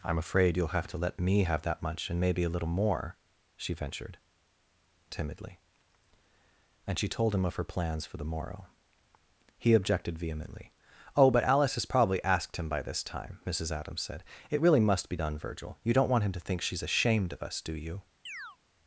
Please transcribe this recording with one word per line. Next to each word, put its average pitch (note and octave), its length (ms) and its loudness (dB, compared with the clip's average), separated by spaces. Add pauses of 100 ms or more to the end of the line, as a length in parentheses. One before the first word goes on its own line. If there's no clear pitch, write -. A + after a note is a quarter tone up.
"I'm D#2+ 140 0
afraid F2 400 4
you'll E2+ 120 0
have F2 180 -2
to - 100 -8
let F2 220 -2
ME F#2 240 4
have E2 220 2
that E2 200 -2
much E2 260 -6
and F2 120 0
maybe F2 240 2
a E2+ 40 0
little E2+ 200 -2
more," F2+ 480 0 (400)
she - 160 -6
ventured, - 440 -8 (960)
timidly; - 480 -8 (1300)
and F#2+ 100 -2
she G2+ 120 -2
told A2+ 260 0
him F#2+ 100 2
of F2 120 -2
her - 80 -4
plans D#2+ 400 -2
for - 120 -12
the D2 80 -6
morrow. E2 420 -6 (920)
He A#2 140 6
objected F#2+ 440 2
vehemently. D#2+ 560 -8 (440)
"Oh, C3+ 140 10
but A#2+ 120 4
Alice C#3 320 2
has A2+ 100 -4
probably G#2 380 2
asked F#2 340 0
him E2 120 -4
by D2 120 -2
this - 220 -6
time," - 420 -10
Missus E2+ 280 -4
Adams D#2 300 -8
said. - 200 -10 (280)
"It C#3 100 0
really D#3+ 180 6
must G#2 300 4
be F2 80 -4
done, D2+ 240 -2
Virgil: - 440 -10
you A#2 120 2
don't B2+ 160 4
want A2+ 140 2
him G2 80 0
to G#2 80 -6
think F2+ 200 -4
she's - 220 -6
ashamed G2+ 500 0
of - 80 -10
us, - 220 -8
do D#2+ 100 -6
you?" D#2+ 300 -6 (840)